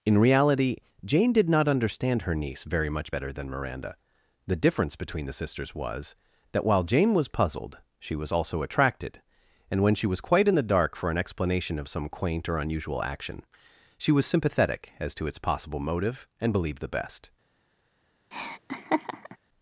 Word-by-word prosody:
In 105 -1 +5
reality 135 +2 +5 0.3
Jane 175 - +4
did 215 -7 +5
not 155 -2 +5
understand 125 -2 +1
her 85 - -1
niece 70 -4 -5
very 80 -3 -1
much 75 0 -5
better 70 0 -5
than 70 0 -8
Miranda; 65 -1 -8 0.5
the 95 - 0
difference 80 - +2
between 75 - -7
the 70 - -4
sisters - - -5
was, 70 +3 -6 0.4
that - - +1
while 100 -4 +4
Jane 190 - +4
was 155 -7 +3
puzzled, - - -2 0.2
she 80 - -6
was 75 -1 -5
also 85 -1 0
attracted, - - +1 0.5
and 95 +1 +1
when 105 +1 +6
she 105 +2 0
was 95 -1 -1
quite 185 +4 +4
in 200 -4 +6
the 150 - +4
dark 100 -4 +2
for 90 - -3
an 80 - -2
explanation 90 -2 -1
of 70 - -8
some 75 - -4
quaint 85 -2 -4
or 85 -2 -1
unusual 80 +2 -4
action - - -6 0.5
she - - +2
was 140 -2 +6
sympathetic 150 -4 +2
as - - -3
to - - -5
its - - -5
possible 75 -1 -3
motive 85 - -3
and 115 0 +1
believed 80 -8 -2
the - - -7
best. - - -5
95 Hz, 175 wpm, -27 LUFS, -, 0.5 s, when